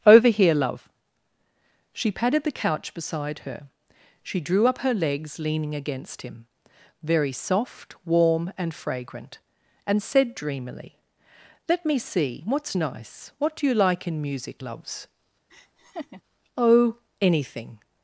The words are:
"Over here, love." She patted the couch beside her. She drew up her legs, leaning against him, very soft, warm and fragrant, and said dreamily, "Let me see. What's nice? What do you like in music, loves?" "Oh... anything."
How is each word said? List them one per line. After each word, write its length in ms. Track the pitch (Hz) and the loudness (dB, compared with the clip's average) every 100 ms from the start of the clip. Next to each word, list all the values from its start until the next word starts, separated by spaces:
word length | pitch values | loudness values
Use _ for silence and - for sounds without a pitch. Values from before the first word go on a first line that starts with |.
"Over 240 | 214 226 233 | 12 10 10
here, 240 | 214 180 | 4 2
love." 360 | 151 127 123 _ _ _ _ _ _ _ _ _ _ _ | 4 -2 -4 _ _ _ _ _ _ _ _ _ _ _
She 180 | - 214 | -4 -4
patted 320 | - 240 294 | 0 0 0
the 80 | 302 | -2
couch 420 | - 196 156 - | -4 -4 -2 -6
beside 460 | - - 156 147 151 | -12 -8 -6 -6 -8
her. 300 | - 120 139 _ _ _ _ _ | -10 -12 -14 _ _ _ _ _
She 160 | - 180 | -6 -6
drew 280 | 147 190 240 | 0 2 2
up 140 | 254 | 0
her 140 | 262 | -2
legs, 460 | 220 156 143 156 - | 0 -2 -2 -8 -6
leaning 360 | 156 156 151 147 | -4 -2 -4 -6
against 460 | 143 131 - - | -6 -8 -10 -14
him, 240 | 123 113 113 _ _ _ - _ | -14 -14 -20 _ _ _ -20 _
very 300 | 151 165 143 | -2 0 0
soft, 640 | 127 - 190 254 - - - 165 | -4 -2 -2 -2 -12 -20 -16 0
warm 460 | 170 165 160 170 - | 4 4 2 -4 -6
and 160 | 170 | -6
fragrant, 680 | - - 127 123 123 131 - _ _ _ _ - | -6 -6 -6 -8 -14 -16 -20 _ _ _ _ -2
and 160 | 208 | -2
said 320 | - 269 247 | 2 2 2
dreamily, 640 | 220 151 139 123 123 - _ _ _ _ - - _ - | -4 -6 -6 -8 -12 -16 _ _ _ _ -20 -20 _ -2
"Let 160 | 349 | -2
me 140 | 302 277 | 0 -2
see. 440 | - 185 139 123 170 | -2 -2 -2 -4 -4
What's 300 | 285 - | -4 -2
nice? 580 | 185 151 117 113 - - _ | -4 -4 -6 -16 -20 -20 _
What 160 | 302 | -4
do 120 | 311 285 | -2 0
you 60 | |
like 340 | 226 190 180 - | 4 2 2 -4
in 140 | 160 | -4
music, 420 | 147 139 - - | -4 -6 -8 -12
loves?" 460 | 127 113 - - - _ _ _ _ - _ _ _ 349 - 190 _ _ _ - | -10 -10 -12 -16 -16 _ _ _ _ -20 _ _ _ -14 -14 -16 _ _ _ 0
"Oh... 400 | 233 233 240 226 _ _ | 6 6 4 -2 _ _
anything." 600 | 190 160 135 123 120 113 _ _ | 2 2 -2 -10 -12 -18 _ _